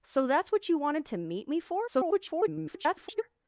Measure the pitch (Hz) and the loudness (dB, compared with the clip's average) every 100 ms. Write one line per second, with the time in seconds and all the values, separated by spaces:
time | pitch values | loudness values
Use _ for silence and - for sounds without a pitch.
0 | - 269 262 294 381 415 - 320 285 302 | 0 0 4 2 4 0 2 2 2 0
1 | 294 190 165 180 - 320 - 359 480 - | -2 -4 -4 -6 -2 -4 -2 -2 0 0
2 | 330 392 - 320 392 156 - - 302 - | 2 0 0 0 0 0 -6 -2 -2 -2
3 | - - - _ | -6 -6 -6 _